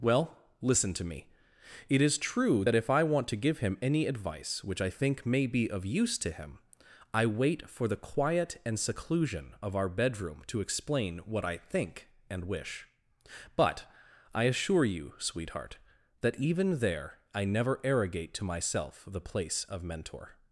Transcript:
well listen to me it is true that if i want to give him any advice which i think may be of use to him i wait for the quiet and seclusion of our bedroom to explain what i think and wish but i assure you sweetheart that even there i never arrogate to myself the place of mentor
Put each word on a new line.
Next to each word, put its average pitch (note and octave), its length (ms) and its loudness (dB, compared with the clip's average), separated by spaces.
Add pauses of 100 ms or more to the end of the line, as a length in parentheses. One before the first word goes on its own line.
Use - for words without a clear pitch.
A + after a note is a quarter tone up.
well A#2+ 380 4 (220)
listen A#2 340 4
to - 80 -4
me E2 280 -8 (560)
it C3+ 140 4
is D3 160 4
true F3+ 480 2
that A2+ 140 4
if A2+ 120 4
i D3 140 4
want D3 280 2
to G#2+ 140 -2
give D3+ 160 2
him G2 220 0
any C#3+ 240 2
advice F#2 580 -4
which G2 160 -4
i F#2+ 120 0
think C#3 340 0
may C3 220 2
be A#2 240 0
of F#2+ 140 -4
use F#3+ 340 0
to F2 120 -2
him D2+ 280 -14 (540)
i A2+ 120 4
wait A#2 420 2
for - 200 -2
the G2+ 100 0
quiet E3 680 -2
and A2 160 -2
seclusion A#2+ 800 -2
of G2+ 160 -6
our G2 140 0
bedroom G2 580 -2
to A2 140 -2
explain G2+ 580 -2
what G#2+ 240 -4
i F2 140 -2
think - 520 -6 (200)
and F2+ 160 -6
wish F2+ 420 -6 (680)
but F#2 320 2 (480)
i A2 80 2
assure C#3 420 4
you E2+ 320 -4
sweetheart - 600 -8 (420)
that A#2 180 0
even E3+ 380 2
there E2+ 400 -2 (160)
i G#2 100 0
never A2+ 400 2
arrogate F#2+ 520 0
to - 80 -4
myself E2+ 640 -4
the F#2+ 200 -8
place - 360 -2
of F2+ 200 -8
mentor - 540 -10 (140)